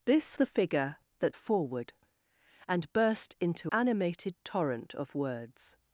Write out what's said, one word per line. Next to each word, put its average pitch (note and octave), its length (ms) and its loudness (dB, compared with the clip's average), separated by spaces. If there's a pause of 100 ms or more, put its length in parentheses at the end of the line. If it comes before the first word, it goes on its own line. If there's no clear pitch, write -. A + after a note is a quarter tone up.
This D4+ 300 4
the C4 120 2
figure D3+ 500 0 (240)
that D#3+ 160 0
forward, C3 600 -2 (760)
and F3+ 240 -2
burst A3 480 2
into E3+ 320 -2
animated G3+ 760 0
torrent C3 520 -2
of - 180 -8
words. B2 600 -6 (180)